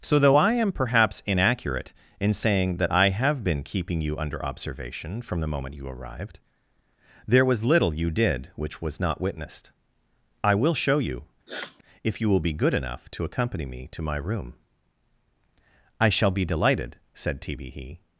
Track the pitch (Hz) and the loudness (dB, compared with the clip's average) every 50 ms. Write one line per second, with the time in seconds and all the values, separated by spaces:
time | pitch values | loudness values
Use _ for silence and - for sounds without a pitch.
0 | - - 151 147 139 139 135 147 170 208 240 240 226 202 - - 131 113 123 117 | 2 2 4 6 6 6 6 6 4 4 2 2 0 0 0 -2 -2 2 6 4
1 | 113 104 - - - - 98 92 92 107 123 - - 73 65 64 67 - _ _ | 4 4 2 -6 -2 0 2 4 4 2 2 0 -2 -4 -4 -4 -6 -10 _ _
2 | _ _ _ _ 98 104 104 - - 113 101 95 92 92 87 85 92 85 87 90 | _ _ _ _ 0 2 2 2 2 2 2 4 2 0 0 0 0 2 4 4
3 | 98 98 95 107 127 143 151 135 104 92 78 71 69 - - 95 85 - 90 82 | 4 4 2 0 -2 -2 -2 0 0 0 0 0 -2 -2 -4 -4 -2 0 -2 0
4 | 78 76 76 - 78 76 71 73 - 69 69 - - - 65 64 64 62 - - | 0 -2 -2 -2 -4 -6 -4 -6 -6 -6 -6 -6 -8 -8 -6 -8 -10 -10 -10 -10
5 | - 78 95 117 123 - 90 85 80 76 76 71 65 67 71 69 69 67 65 62 | -10 -8 -8 -8 -6 -4 -2 -2 -2 -2 -2 -4 -6 -8 -10 -10 -10 -10 -10 -10
6 | 64 60 57 65 98 - - - _ _ _ _ _ _ _ _ _ _ _ _ | -12 -12 -10 -10 -10 -10 -12 -20 _ _ _ _ _ _ _ _ _ _ _ _
7 | _ _ - - - - 113 131 131 127 127 107 110 123 160 170 120 85 76 78 | _ _ -20 -18 0 4 4 4 6 4 2 2 2 4 4 4 4 2 2 0
8 | 82 85 80 95 113 95 71 64 65 - _ - 73 73 - - 82 80 73 - | 0 0 2 2 2 2 2 0 -4 -10 _ -8 -8 -8 -6 -6 -6 -6 -4 -2
9 | 95 82 78 - 92 98 - 80 76 - - - - - _ _ _ _ _ _ | -2 -2 -2 -2 -4 -4 -4 -6 -10 -10 -10 -12 -12 -14 _ _ _ _ _ _
10 | _ _ _ _ _ _ _ _ - 104 101 101 120 160 160 - - 139 139 151 | _ _ _ _ _ _ _ _ 0 2 2 4 2 2 0 0 2 2 2 2
11 | 131 76 65 58 - _ _ _ _ - - - - - _ _ _ _ - _ | 0 -2 -4 -6 -10 _ _ _ _ -14 -12 -12 -12 -12 _ _ _ _ -20 _
12 | - 113 - - 113 104 98 92 80 85 76 78 117 151 147 87 67 62 62 - | -4 -4 -2 0 2 2 2 4 2 0 -2 0 0 0 0 0 -2 -4 -8 -10
13 | - - - - 85 80 - - 120 120 - 85 73 65 64 - 78 80 - - | -12 -14 -6 -6 -6 -4 -2 -2 -2 -2 -2 -6 -6 -6 -8 -10 -12 -12 -8 -6
14 | 80 78 76 73 71 92 113 104 65 60 65 _ _ _ _ _ _ _ _ _ | -4 -4 -4 -4 -4 -4 -6 -6 -6 -10 -14 _ _ _ _ _ _ _ _ _
15 | _ _ _ _ _ _ _ _ _ _ _ _ _ _ _ _ _ _ _ _ | _ _ _ _ _ _ _ _ _ _ _ _ _ _ _ _ _ _ _ _
16 | 113 110 - - 110 98 92 101 92 82 87 78 98 131 139 85 62 60 - _ | 2 4 4 4 2 2 2 2 0 0 0 2 2 2 2 0 -4 -8 -12 _
17 | _ _ _ - - 80 69 65 - - 71 69 69 64 67 71 65 65 80 - | _ _ _ -4 -4 -4 -4 -4 -6 -8 -8 -8 -10 -12 -12 -12 -12 -12 -14 -16
18 | _ _ _ | _ _ _